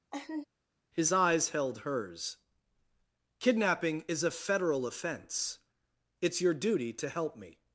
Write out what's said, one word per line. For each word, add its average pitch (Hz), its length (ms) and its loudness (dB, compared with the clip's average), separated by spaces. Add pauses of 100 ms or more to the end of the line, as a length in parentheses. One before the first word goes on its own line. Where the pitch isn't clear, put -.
(920)
His 160 180 2
eyes 175 380 4
held 131 300 -2
hers. 107 580 -4 (1000)
"Kidnapping 180 720 2
is 165 160 0
a 160 60 4
Federal 170 540 0
offense. - 760 -6 (640)
It's 175 200 0
your 180 120 4
duty 147 380 0
to 143 160 -6
help 151 300 -4
me." 90 220 -16 (160)